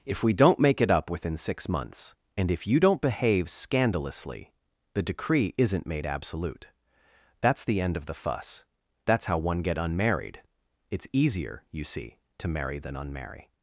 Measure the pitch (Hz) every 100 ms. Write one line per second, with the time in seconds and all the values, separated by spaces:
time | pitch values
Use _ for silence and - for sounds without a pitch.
0 | - - 117 98 147 - 139 135 110 85
1 | - 85 85 80 - - - 82 55 -
2 | - _ _ - 90 85 101 139 190 185
3 | 139 110 120 98 82 - - 131 127 85
4 | 71 - 71 55 - _ _ _ _ 104
5 | 90 - - 160 98 - 120 95 - 78
6 | 76 73 - 82 82 - - _ _ _
7 | _ _ _ _ 117 135 - 101 90 80
8 | 73 80 - 58 - - _ _ _ _
9 | - 113 - 82 85 87 87 82 82 85
10 | 110 82 50 - _ _ _ _ _ 92
11 | - 131 151 98 60 57 _ 80 71 -
12 | 58 _ _ - 87 78 67 71 67 67
13 | 71 69 55 - _ _